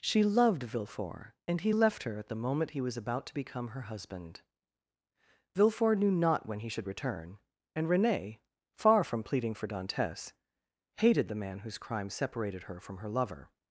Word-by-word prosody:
She 215 - +4
loved 210 - +5
Villefort, 115 -3 -7
and 175 -1 0
he 215 +3 +2
left 215 -3 +4
her 110 -3 -5
at 105 - -11
the 110 - -5
moment 135 +7 -1
he 145 -3 -4
was 125 -2 -3
about 120 +4 -4
to - - -11
become 125 -4 -5
her 130 +3 -9
husband. 95 -6 -11 1.2
Villefort 220 +1 +5
knew 200 0 +4
not 165 - +3
when 105 -1 -6
he 115 - -7
should 110 -2 -5
return, 95 -1 -6 0.4
and 160 +1 0
Renée, 180 - +2 0.4
far 220 -2 +7
from 115 -8 -4
pleading 115 -2 -1
for - - -6
Dantès, 95 -3 -4 0.6
hated 230 +2 +5
the 105 - -5
man 95 -2 -6
whose 105 0 -9
crime 100 -3 -5
separated 105 -9 -4
her 90 -1 -10
from 95 +1 -12
her 105 +1 -8
lover. 125 +3 -3
120 Hz, 180 wpm, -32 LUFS, 105-175 Hz, 1.2 s, far